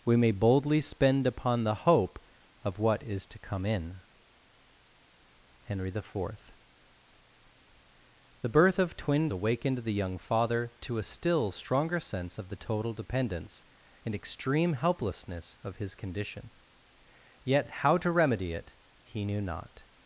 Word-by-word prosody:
"We 120 Hz, -, +5 dB
may 120 Hz, -1 st, +6 dB
boldly 135 Hz, +9 st, +5 dB
spend 135 Hz, -1 st, +3 dB
upon 120 Hz, -2 st, +1 dB
the 105 Hz, -1 st, +1 dB
hope 155 Hz, -, +4 dB, 0.4 s
of 100 Hz, -1 st, -4 dB
what 110 Hz, -1 st, +2 dB
Is 100 Hz, -3 st, -5 dB
to 110 Hz, -, -13 dB
come 95 Hz, -2 st, -5 dB
in." 95 Hz, -5 st, -2 dB, 1.7 s
Henry 95 Hz, -2 st, -4 dB
the 105 Hz, -, -4 dB
Fourth. -, -, -8 dB, 1.9 s
THE 125 Hz, -, -2 dB
birth 180 Hz, +9 st, +6 dB
of 180 Hz, -3 st, +2 dB
twin 150 Hz, +2 st, +1 dB
awakened 120 Hz, +6 st, 0 dB
the 115 Hz, -3 st, -3 dB
young 95 Hz, -2 st, -2 dB
father 115 Hz, +5 st, 0 dB
to 120 Hz, -3 st, -4 dB
a 110 Hz, -, -2 dB
still 165 Hz, -, +1 dB
stronger 155 Hz, -, 0 dB
sense 90 Hz, -, -5 dB
of 95 Hz, -, -10 dB
the 100 Hz, -, -8 dB
total 110 Hz, +4 st, -3 dB
dependence 110 Hz, -5 st, -4 dB, 0.4 s
and 110 Hz, -3 st, -3 dB
extreme 155 Hz, +10 st, 0 dB
helplessness 100 Hz, -, -3 dB
of 95 Hz, -2 st, -9 dB
his 100 Hz, -2 st, -6 dB
condition. 105 Hz, +1 st, -8 dB, 0.9 s
Yet 135 Hz, -2 st, +2 dB
how 155 Hz, +5 st, +4 dB
to 175 Hz, -1 st, 0 dB
remedy 120 Hz, -, +3 dB
it 85 Hz, -, -10 dB, 0.3 s
he 105 Hz, -, -6 dB
knew 100 Hz, 0 st, -2 dB
not. 90 Hz, -5 st, -8 dB
115 Hz, 140 wpm, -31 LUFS, 100-135 Hz, 1.9 s, may